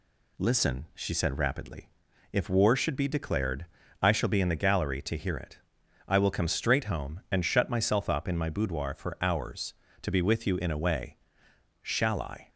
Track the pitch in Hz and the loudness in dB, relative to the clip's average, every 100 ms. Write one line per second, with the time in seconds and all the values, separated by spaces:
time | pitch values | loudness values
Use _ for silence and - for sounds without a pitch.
0 | _ _ _ - 104 127 - 64 80 - | _ _ _ -2 0 2 0 -2 -8 -10
1 | - - 76 69 69 - - - - _ | -6 -2 -2 0 -2 -2 -10 -14 -16 _
2 | _ _ _ 104 90 92 104 131 - 135 | _ _ _ -4 2 6 6 6 0 -2
3 | 139 - - 71 65 65 82 _ - _ | -2 -2 -2 0 0 -4 -8 _ -20 _
4 | 98 110 107 101 90 80 98 98 73 67 | 2 4 2 2 2 2 2 2 0 -4
5 | - 73 95 73 - - _ _ _ _ | -6 -4 -4 -6 -8 -20 _ _ _ _
6 | - 98 98 - 82 - 113 135 107 80 | 0 2 2 2 -2 0 2 0 0 -4
7 | 69 82 - 95 87 127 - 117 - 104 | -4 -10 -2 0 2 0 0 -2 0 0
8 | - 73 - 85 80 80 104 80 69 69 | 0 -2 0 -2 -2 -2 -2 -2 -4 -6
9 | 90 - 90 82 58 - - _ _ - | -8 -2 0 0 -4 -8 -12 _ _ -8
10 | - 90 90 110 - 90 87 76 87 73 | 0 2 4 2 2 0 0 0 0 0
11 | 60 - _ _ _ _ _ _ - - | -4 -16 _ _ _ _ _ _ -8 -2
12 | 110 98 53 - - | 0 -2 -6 -12 -16